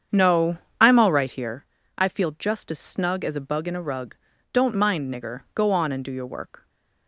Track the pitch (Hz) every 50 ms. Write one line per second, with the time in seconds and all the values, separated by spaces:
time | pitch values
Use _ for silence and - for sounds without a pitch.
0 | _ _ - 196 190 185 175 165 165 170 175 - _ _ _ _ 220 240 254 240
1 | 220 190 156 143 135 127 - - 123 113 113 139 _ _ _ _ _ _ _ -
2 | 185 185 _ - 185 160 151 _ - 208 214 208 - - 160 - - - - -
3 | 180 175 185 190 - 156 147 143 139 - 147 156 160 175 175 180 170 151 131 131
4 | 127 117 - _ _ _ _ _ _ _ - 247 262 247 - 196 208 208 190 156
5 | 139 131 131 123 117 113 120 127 - _ _ - 214 208 196 175 160 147 139 135
6 | 131 135 131 131 127 127 - - - _ - - _ _ _ _ _ _ _ _
7 | _